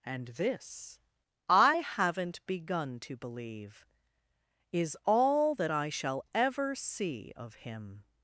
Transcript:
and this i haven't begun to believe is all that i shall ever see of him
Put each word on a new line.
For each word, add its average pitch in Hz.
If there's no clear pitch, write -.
and 127
this -
i 233
haven't 180
begun 160
to 135
believe 113
is 170
all 277
that 165
i 151
shall 135
ever 269
see 156
of 117
him 104